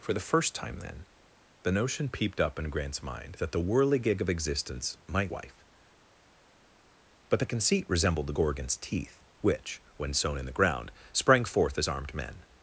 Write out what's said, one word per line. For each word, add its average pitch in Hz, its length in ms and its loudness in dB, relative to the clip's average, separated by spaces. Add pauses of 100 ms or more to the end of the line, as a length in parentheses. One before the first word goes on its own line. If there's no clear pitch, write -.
For - 120 -2
the 98 60 0
first - 360 0
time, - 240 -8
then, - 260 -12 (560)
the 92 100 0
notion 127 380 0
peeped 101 320 -2
up 78 160 2
in 78 140 -4
Grant's 71 320 -6
mind 67 320 -10
that 82 160 -2
the 85 100 0
whirligig 117 580 4
of 95 100 2
existence 76 680 -4 (100)
might 95 240 -2
wife. - 340 -10 (1700)
But 110 80 4
the 131 80 0
conceit 104 420 0
resembled 82 380 2
the 73 60 -4
Gorgon's 71 460 0
teeth, - 460 -6 (180)
which, - 400 0 (160)
when 71 160 -4
sown 73 240 0
in 64 80 -6
the 65 60 -8
ground, 69 400 2 (220)
sprang 127 320 6
forth 80 340 2
as 78 80 0
armed 69 280 -4
men. - 300 -10 (180)